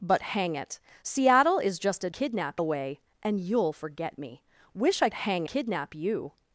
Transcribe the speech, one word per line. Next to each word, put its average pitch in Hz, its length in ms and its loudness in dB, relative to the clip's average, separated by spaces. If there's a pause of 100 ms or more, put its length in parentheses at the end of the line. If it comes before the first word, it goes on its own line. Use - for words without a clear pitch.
But 185 200 2
hang 180 340 -2
it, - 240 -10 (240)
Seattle 269 560 6
is 190 180 0
just 196 260 -2
a 180 100 -4
kidnap 202 480 -4
away, 147 440 -2 (220)
and 208 180 0
you'll 180 340 0
forget 156 440 -8
me. 123 240 -12 (320)
Wish 285 280 2
I 254 120 4
hang 180 340 -2
kidnap 185 480 -4
you. 156 380 -4 (220)